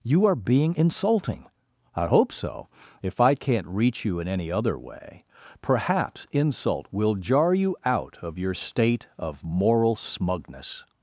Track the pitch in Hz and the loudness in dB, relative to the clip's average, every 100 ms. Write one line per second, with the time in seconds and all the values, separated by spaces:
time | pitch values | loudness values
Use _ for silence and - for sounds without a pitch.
0 | 113 165 208 151 104 131 156 170 170 - | 2 4 4 2 2 4 4 2 2 2
1 | 202 226 - 73 - _ _ _ _ - | 0 0 0 -8 -12 _ _ _ _ -4
2 | 85 139 254 - 73 55 - _ - _ | 4 4 2 -4 -8 -8 -16 _ -20 _
3 | 95 - 123 143 - 117 82 95 120 - | -6 2 2 4 0 -2 -2 0 0 0
4 | 107 87 85 95 82 92 117 69 62 - | -4 -2 -2 -4 -2 -2 0 -4 -8 -14
5 | - - _ _ - - - 123 - 185 | -16 -20 _ _ -20 -10 0 0 2 0
6 | 120 - - 143 151 131 117 76 - 98 | -2 -8 -4 0 0 0 -2 -4 -4 0
7 | 107 101 90 135 170 190 190 170 127 117 | 0 0 0 2 4 2 0 -2 -2 -2
8 | 67 - 85 82 92 90 - - 117 120 | -4 -10 -10 -4 -4 -4 -4 0 2 0
9 | - - 82 76 85 87 101 117 113 110 | -6 -8 -8 -8 -4 2 4 4 2 0
10 | - - 90 90 - - - - - _ | -8 -6 -4 -4 -6 -16 -14 -16 -20 _